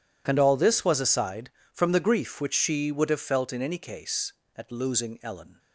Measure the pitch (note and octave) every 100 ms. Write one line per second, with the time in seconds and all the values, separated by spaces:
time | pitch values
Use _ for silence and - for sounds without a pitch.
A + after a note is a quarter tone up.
0 | _ _ - C#3 C#3 C3+ F#3+ - F#3 C#3
1 | C3 - G2+ G2+ B2+ _ _ - F3 F3+
2 | E3 A#3 A#2+ - C#3+ - - D3 D3 C#3+
3 | D3+ D3+ - C3+ B2+ B2 C3+ F3 - F#2
4 | - - - _ _ - A#2 A#2+ C3 A#2
5 | A#2 A2+ A#2 F#2 E2 F2+ _